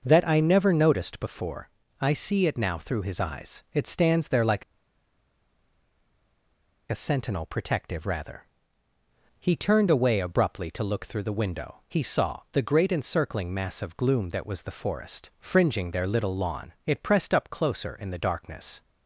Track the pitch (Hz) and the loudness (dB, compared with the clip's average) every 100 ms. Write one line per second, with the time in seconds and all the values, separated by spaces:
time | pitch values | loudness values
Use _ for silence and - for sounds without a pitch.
0 | 127 160 170 156 160 190 190 165 160 101 | 6 6 6 2 6 4 4 4 4 4
1 | - - 104 - 87 71 - _ _ _ | -2 -8 -10 -6 -6 -6 -14 _ _ _
2 | 139 151 - 202 180 123 101 85 - 117 | -2 0 0 0 0 0 -2 -2 -4 -4
3 | 95 90 85 71 - - _ 151 - - | -2 -2 -4 -4 -10 -10 _ -4 -2 2
4 | 165 165 156 123 113 104 - _ _ _ | 4 2 2 0 2 0 -4 _ _ _
5 | _ _ _ _ _ _ _ _ _ _ | _ _ _ _ _ _ _ _ _ _
6 | _ _ _ _ _ _ _ _ - 113 | _ _ _ _ _ _ _ _ -4 -2
7 | - 139 117 92 82 - - 104 - 82 | 0 0 0 -4 -2 -6 -2 -2 -2 -4
8 | 95 80 73 - _ _ _ _ _ _ | -2 -4 -6 -14 _ _ _ _ _ _
9 | _ _ _ _ - 170 - 214 196 139 | _ _ _ _ -2 0 4 4 4 4
10 | 123 107 87 104 101 - 85 - 104 101 | 4 2 2 2 2 0 -8 -4 -2 -2
11 | - 110 101 101 101 80 71 - _ 165 | -4 -4 -4 -2 -2 -4 -10 -14 _ -2
12 | 135 - 92 - _ 143 120 151 185 165 | 0 2 0 -2 _ -2 2 2 2 0
13 | - 175 143 107 90 95 92 - 90 - | 0 -2 -2 -4 -4 -4 -4 -4 -6 -2
14 | 123 135 90 95 - 98 - - 104 73 | 2 2 0 -6 -6 -6 -8 -6 -6 -6
15 | - - - _ - 185 175 110 87 90 | -6 -8 -10 _ 2 4 4 0 -2 -2
16 | 92 113 101 95 90 73 67 _ - 143 | 0 0 -2 -2 -2 -4 -12 _ -6 -4
17 | - 202 - 180 - - 151 113 - - | 0 0 2 -2 -2 -4 -2 -2 -6 -8
18 | 98 90 95 85 - 76 - - _ _ | -8 -4 -2 -4 -8 -8 -6 -6 _ _